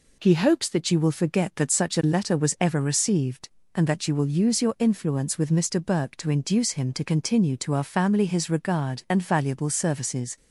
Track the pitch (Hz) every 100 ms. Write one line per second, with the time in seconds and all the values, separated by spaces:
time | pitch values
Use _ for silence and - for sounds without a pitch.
0 | _ _ 196 165 240 330 - 175 - 165
1 | 160 - 165 190 170 - 147 - 175 -
2 | 156 175 202 165 147 - 175 156 139 147
3 | - 185 131 127 - - _ - 156 151
4 | - 147 143 151 220 226 233 - 233 202
5 | 165 139 139 - 151 165 - 180 165 175
6 | 135 - 156 147 139 208 240 - 127 127
7 | 151 156 - 233 165 127 - 143 139 185
8 | 190 208 196 175 165 160 190 170 135 131
9 | _ 185 175 165 139 135 151 - 170 139
10 | 127 131 123 - _